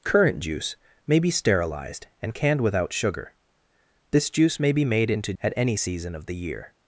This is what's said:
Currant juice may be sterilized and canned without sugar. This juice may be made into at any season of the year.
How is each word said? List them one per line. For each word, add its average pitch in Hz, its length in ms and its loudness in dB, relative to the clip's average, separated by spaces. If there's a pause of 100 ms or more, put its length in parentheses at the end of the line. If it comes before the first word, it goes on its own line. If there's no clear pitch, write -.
Currant 196 360 4
juice 78 360 -6 (320)
may 151 120 4
be 170 120 0
sterilized 82 760 0 (140)
and 110 120 -6
canned 147 280 0
without 98 320 0
sugar. - 400 -4 (800)
This 147 180 4
juice 160 300 2
may 143 120 2
be 143 140 2
made 113 240 2
into 107 320 -2
at 107 140 0
any 120 200 0
season 87 420 -4
of 78 120 -10
the 90 80 -6
year. 80 380 -8 (160)